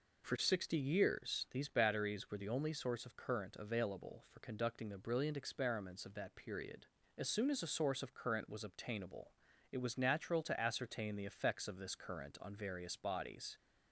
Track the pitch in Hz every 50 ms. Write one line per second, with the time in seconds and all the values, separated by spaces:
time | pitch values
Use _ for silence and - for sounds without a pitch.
0 | _ _ _ _ - - 127 - - - 196 180 - - - 151 135 135 156 196
1 | 196 117 69 - - - - - - _ - 131 143 - _ 123 113 107 104 107
2 | 104 104 104 98 - _ 107 101 98 101 117 135 151 156 160 - - 127 120 113
3 | - 120 - - - - 127 110 95 98 - - 107 104 117 117 117 104 98 92
4 | - - - - - - - - - - 113 104 117 117 - - 117 107 101 95
5 | - 113 120 127 143 151 151 143 - - - - 131 123 117 107 98 92 92 98
6 | - 101 101 104 98 90 _ - - - 104 90 - - - - - _ _ _
7 | _ _ _ - 139 - - 208 247 285 285 247 180 151 - - 160 139 135 -
8 | 139 127 _ - - 123 113 107 - - 104 107 110 101 - - - - 117 104
9 | 92 90 - - - - _ _ - - - - - _ - 131 123 120 - -
10 | 127 127 143 160 - - 175 165 151 - 113 - 113 117 - - 127 - - -
11 | 110 107 104 101 98 98 - - - 120 104 - - - 92 92 95 90 - -
12 | - - 92 82 69 78 - - - 98 101 101 104 98 92 90 87 87 - -
13 | - 101 95 87 73 60 52 - - - - - _ _ _ _ _ _